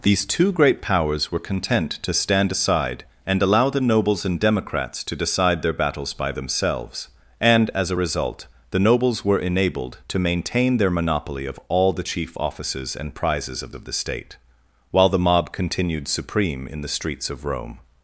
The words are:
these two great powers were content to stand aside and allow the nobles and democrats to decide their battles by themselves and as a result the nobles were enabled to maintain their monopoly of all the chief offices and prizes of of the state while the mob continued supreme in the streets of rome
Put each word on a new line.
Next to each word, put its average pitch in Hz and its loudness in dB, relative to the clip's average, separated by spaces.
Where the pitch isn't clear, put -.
these 101 4
two 190 2
great 151 4
powers 78 0
were - -4
content 95 0
to 90 -4
stand 98 2
aside 73 0
and 95 0
allow 107 4
the 135 0
nobles 110 2
and 87 0
democrats 92 0
to - -6
decide 85 0
their 80 0
battles 71 -2
by 69 -4
themselves 65 -4
and 113 4
as 92 0
a 92 0
result 80 -2
the 95 0
nobles 117 4
were 101 4
enabled 90 -2
to 98 -2
maintain 92 0
their 98 4
monopoly 78 -2
of 67 -8
all 92 4
the 85 -4
chief - -6
offices 69 -6
and 76 -8
prizes 73 -2
of 64 -12
of 55 -12
the 58 -10
state - -8
while 92 6
the 92 2
mob 87 2
continued 85 -4
supreme 73 -4
in 73 -8
the 71 -6
streets - -6
of 69 -8
rome 60 -6